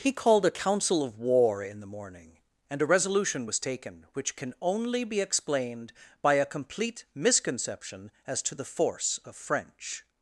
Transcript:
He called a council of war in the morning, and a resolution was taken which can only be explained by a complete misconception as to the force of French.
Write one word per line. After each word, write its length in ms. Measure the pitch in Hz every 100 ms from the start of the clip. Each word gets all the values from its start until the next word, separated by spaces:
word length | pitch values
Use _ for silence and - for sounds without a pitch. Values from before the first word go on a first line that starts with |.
He 100 | 269
called 360 | 262 240 214 185
a 40 |
council 540 | - 190 202 - 175
of 140 | 135 107
war 440 | 120 127 117 101
in 200 | 101 104
the 40 | 101
morning, 520 | 104 98 90 82 _ _ _ _
and 100 | 143
a 40 | 147
resolution 600 | 185 180 196 202 147
was 140 | 113 -
taken 480 | 139 127 - 85 82
which 220 | 139 131 -
can 180 | 127 -
only 420 | 180 208 240 240
be 160 | 233 214
explained 720 | 196 - - 143 123 117 117 - - _
by 140 | 147 143
a 100 | 139
complete 600 | 151 135 - 233 - - 135
misconception 960 | 190 247 - 123 - 101 - 98 101 _ -
as 160 | 127
to 100 | -
the 100 | 151
force 560 | - - 143 - - - -
of 100 | -
French. 680 | - 143 85 _ - - _ _